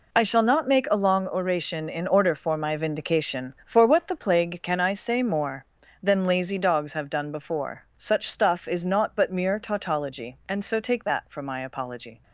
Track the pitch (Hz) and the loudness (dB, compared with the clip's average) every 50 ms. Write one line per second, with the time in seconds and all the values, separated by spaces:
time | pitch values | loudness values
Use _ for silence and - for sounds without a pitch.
0 | _ _ _ 233 226 - - 233 220 226 269 320 277 254 269 269 262 - 208 208 | _ _ _ 2 2 4 2 4 4 4 2 2 2 2 2 2 2 2 0 2
1 | 196 190 190 190 190 185 - 185 180 185 180 175 - - 175 160 156 156 113 165 | 4 2 2 2 0 -2 -2 -2 0 0 0 0 -2 -4 -6 -6 -6 -6 -6 -4
2 | 175 - 185 202 196 180 151 - - 165 156 156 156 151 156 147 160 156 151 156 | 0 2 4 4 4 4 0 0 -2 -2 -2 0 -2 -2 -2 -2 -2 -4 -4 -6
3 | - - 165 160 151 - - 127 127 127 - _ - - - 233 233 226 294 339 | -2 0 0 0 0 -2 -6 -6 -8 -8 -14 _ -20 2 6 6 6 8 6 2
4 | - - 370 - - 208 175 170 170 170 170 175 - 180 180 180 180 190 202 196 | 2 -2 -8 -4 0 2 2 2 2 0 -6 -8 -4 -4 0 0 0 0 -2 -2
5 | - - 233 247 254 233 170 151 147 139 135 139 - _ _ _ - _ _ _ | -2 -2 0 0 0 0 0 0 -2 -4 -6 -10 -16 _ _ _ -20 _ _ _
6 | - 190 202 196 185 185 180 180 180 175 196 190 185 185 165 151 147 147 - 156 | 0 2 2 2 2 2 2 2 0 -2 -2 0 2 2 2 2 0 -2 -6 -6
7 | 147 139 - 147 147 147 147 151 - - 170 151 135 123 - - _ _ _ - | -4 -2 -4 -4 -4 -4 -8 -10 -6 -4 -4 -4 -4 -6 -8 -14 _ _ _ -6
8 | - - 214 - - - - - 220 185 175 180 - - 175 175 170 185 190 208 | 0 0 0 0 0 -4 0 2 2 2 2 0 -2 -4 -4 -2 0 0 0 0
9 | 214 - _ 214 196 - 185 180 180 190 196 214 - - 208 202 - 185 156 151 | 0 0 _ 0 0 0 0 -2 0 0 -2 -2 -4 -6 -6 -4 -2 -2 -2 -2
10 | 147 139 131 - 113 120 131 _ _ - 196 202 196 - 226 220 220 - 247 233 | -2 -6 -8 -10 -12 -12 -14 _ _ -6 -4 -2 0 0 0 -2 0 -2 -2 -2
11 | - - 143 104 _ _ - 151 139 139 131 131 131 131 - 139 131 123 123 120 | 0 -2 -2 -2 _ _ -10 -8 -8 -6 -6 -6 -8 -8 -6 -6 -6 -6 -8 -12
12 | - 117 113 113 _ _ | -12 -16 -18 _ _ _